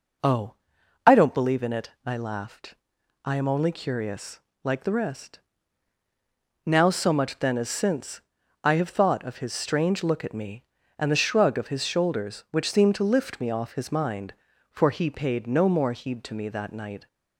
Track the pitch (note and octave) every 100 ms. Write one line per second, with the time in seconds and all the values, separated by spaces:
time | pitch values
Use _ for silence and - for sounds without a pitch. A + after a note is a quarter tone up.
0 | _ _ C#3+ B2 G#2 _ _ _ _ _
1 | - B3+ C#3+ C3+ B2+ C3 A#2+ A#2 - _
2 | A#2+ A#2+ A2+ G#2+ G#2 - - - _ _
3 | _ _ - C#3 C#3 C#3 E3 E3 - A#2+
4 | G#2+ G2 - - _ _ C3+ C3+ - A3+
5 | G3+ C3+ - - _ _ _ _ _ _
6 | _ _ _ _ _ _ - D#3 F3 F3+
7 | F#3 D3+ C3 - C3+ B2 A#2 - G#3 D3
8 | - - _ _ _ _ D3 D#3+ F3 -
9 | F#3+ B2+ B2+ - A#2+ - - D3 E3 G3
10 | E3 D#3 - A2 G#2+ A2 _ _ _ -
11 | D3 D3 - A3 F3 A#2+ A2+ C#3 - E3+
12 | F3 A#2+ G#2 - _ D#3 - G#3 G3+ G3
13 | G3+ C4 - - A#2+ A2+ A#2 - - D#3
14 | C#3 G2+ G2 - _ _ _ - D3+ -
15 | E3 - C#3+ A#2+ A2+ C#3 F#3+ E3+ C3 A#2+
16 | C3 A#2+ - G#2+ G#2+ G#2 G#2 G#2+ G#2 G2+
17 | - _ _